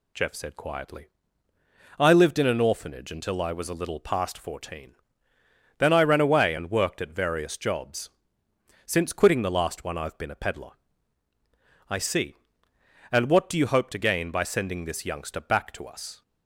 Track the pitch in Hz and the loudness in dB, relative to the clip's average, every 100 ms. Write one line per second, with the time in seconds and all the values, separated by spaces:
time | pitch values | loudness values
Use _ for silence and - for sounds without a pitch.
0 | _ - 80 - 76 - - 69 69 76 | _ -6 -6 -4 -12 -12 -12 -10 -12 -16
1 | - _ _ _ _ _ _ _ - - | -20 _ _ _ _ _ _ _ -20 2
2 | 147 170 170 143 135 117 117 - 80 65 | 6 8 6 4 0 4 2 2 -4 -14
3 | 65 - - 92 85 85 85 85 87 78 | -12 -8 -6 -4 -4 -4 -8 -8 -8 -8
4 | - 95 90 - - 71 - 78 65 _ | -4 -4 -4 -8 -12 -12 -14 -16 -18 _
5 | _ _ _ _ _ _ _ _ 143 165 | _ _ _ _ _ _ _ _ 4 4
6 | 156 147 147 151 98 78 85 110 92 - | 6 4 6 4 4 0 -2 0 0 -2
7 | 87 85 90 82 76 - 113 82 67 - | -8 -4 -2 -2 -6 -6 -4 -4 -6 -14
8 | - _ _ _ _ _ _ _ - 170 | -16 _ _ _ _ _ _ _ -2 -2
9 | 170 - 202 139 98 90 85 - 90 85 | -2 4 4 4 0 0 0 -4 -8 -6
10 | 80 _ 76 - 101 80 65 _ _ _ | -8 _ -14 -6 -6 -6 -14 _ _ _
11 | _ _ _ _ _ _ _ _ _ 98 | _ _ _ _ _ _ _ _ _ -6
12 | - 170 78 _ _ _ _ _ _ _ | -4 -4 -4 _ _ _ _ _ _ _
13 | - 123 120 180 - 170 135 131 123 101 | 0 0 4 2 4 0 2 0 0 -2
14 | 110 90 85 90 90 - 95 87 82 78 | 0 0 -2 -4 -2 -2 -4 -6 -8 -8
15 | 92 76 - - - 110 - - - - | -8 -10 -10 -12 -2 -2 -2 -16 -16 -14
16 | - - _ _ | -16 -16 _ _